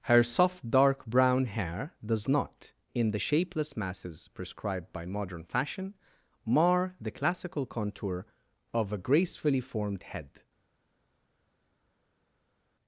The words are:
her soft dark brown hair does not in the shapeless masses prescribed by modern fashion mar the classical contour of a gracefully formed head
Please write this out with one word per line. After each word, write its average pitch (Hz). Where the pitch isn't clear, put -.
her 120
soft 175
dark 135
brown 127
hair 101
does 110
not -
in 113
the 101
shapeless 156
masses 92
prescribed 95
by 85
modern 92
fashion 185
mar 180
the 107
classical 151
contour 101
of 107
a 104
gracefully 143
formed 104
head -